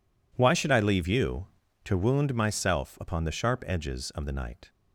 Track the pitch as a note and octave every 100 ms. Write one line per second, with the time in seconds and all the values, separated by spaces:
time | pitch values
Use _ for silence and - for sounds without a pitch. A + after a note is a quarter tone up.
0 | _ _ _ - B2+ - D#3 B2+ G#2 G2
1 | F2 A#2+ D#2 B1+ F#2+ _ _ _ - F#2+
2 | G#2+ C#3 C#3+ A#2 G#2+ - G2 E2 - -
3 | - E2 D#2+ - A#2+ B2+ - F2+ D2+ C2
4 | - - C#2+ C2+ A#1+ A1+ - _ _